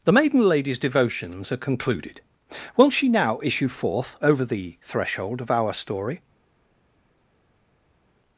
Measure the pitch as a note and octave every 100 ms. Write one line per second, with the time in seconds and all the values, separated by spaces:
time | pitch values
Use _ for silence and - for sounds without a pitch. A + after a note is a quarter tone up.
0 | - A3 D4+ C4+ G3+ D3+ C#3 A#2+ C#3+ C3+
1 | A#2+ - F#2 F#2 G2 B2+ - B2 - F#2
2 | - - _ _ _ - - - C#4 -
3 | C4 A3+ B2+ A2 D#3 - C3+ - G#2 G2
4 | B2+ - D3+ C#3+ B2 G#2+ F2+ - - A#2
5 | F#2+ - G2+ B2 A#2+ A#2+ G#2+ - - G2
6 | G#2 F3 _ _ _ _ _ _ _ _
7 | _ _ _ _ _ _ _ _ _ _
8 | _ _ _